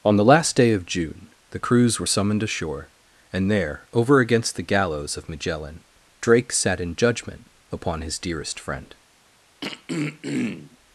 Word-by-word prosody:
On 105 Hz, 0 st, +5 dB
the 105 Hz, 0 st, +4 dB
last 150 Hz, +5 st, +7 dB
day 120 Hz, -4 st, +6 dB
of 95 Hz, -5 st, -1 dB
June 85 Hz, -4 st, -5 dB, 0.2 s
the -, -, -9 dB
crews 120 Hz, -1 st, +3 dB
were 90 Hz, -, -5 dB
summoned 105 Hz, +3 st, +1 dB
ashore, 105 Hz, -, -5 dB, 0.4 s
and 95 Hz, +2 st, -1 dB
there 95 Hz, -9 st, -2 dB
over 130 Hz, +4 st, +5 dB
against 115 Hz, -1 st, +2 dB
the 95 Hz, -, -7 dB
gallows 85 Hz, -6 st, -1 dB
of -, -, -14 dB
Magellan 80 Hz, +1 st, -8 dB, 0.4 s
Drake 120 Hz, +1 st, +4 dB
sat 95 Hz, -1 st, +2 dB
in 85 Hz, -1 st, -6 dB
judgment 120 Hz, 0 st, -2 dB, 0.2 s
upon 80 Hz, -1 st, -6 dB
his 80 Hz, -1 st, -6 dB
dearest 85 Hz, -6 st, -6 dB
friend. -, -, -10 dB
100 Hz, 150 wpm, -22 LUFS, 85-115 Hz, 0.4 s, last